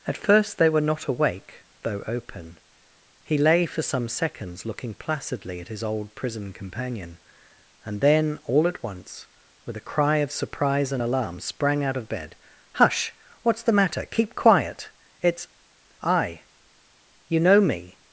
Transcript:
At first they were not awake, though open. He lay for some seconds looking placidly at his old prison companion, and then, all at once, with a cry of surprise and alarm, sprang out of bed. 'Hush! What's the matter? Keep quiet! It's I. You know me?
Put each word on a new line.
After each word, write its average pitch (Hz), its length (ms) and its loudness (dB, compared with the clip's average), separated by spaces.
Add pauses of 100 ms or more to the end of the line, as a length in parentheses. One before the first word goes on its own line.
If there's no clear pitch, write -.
At 165 100 -4
first 208 400 4
they 160 120 4
were 156 120 4
not 151 260 -2
awake, 123 560 -2 (200)
though 104 240 -4
open. 90 520 -8 (640)
He 156 140 0
lay 160 280 4
for - 160 -6
some 123 280 -2
seconds 95 560 -6
looking 113 300 -6
placidly 107 640 -6
at 87 80 -12
his 107 160 -8
old 107 320 -4
prison 110 380 -6
companion, 98 680 -8 (640)
and 104 160 -4
then, 151 440 2
all 151 220 2
at 175 160 -4
once, - 440 -12 (380)
with 113 120 -8
a - 100 -12
cry 151 300 2
of 143 140 0
surprise 139 600 -2
and 127 120 -2
alarm, 117 380 -2
sprang 143 440 -2
out 135 140 -2
of 117 120 -8
bed. - 260 -8 (380)
'Hush! - 400 2 (300)
What's 226 200 0
the 220 100 4
matter? 196 320 2
Keep - 300 0
quiet! 151 540 4 (320)
It's 170 260 0 (540)
I. 120 420 0 (840)
You 160 120 2
know 190 220 8
me? 90 380 -2 (140)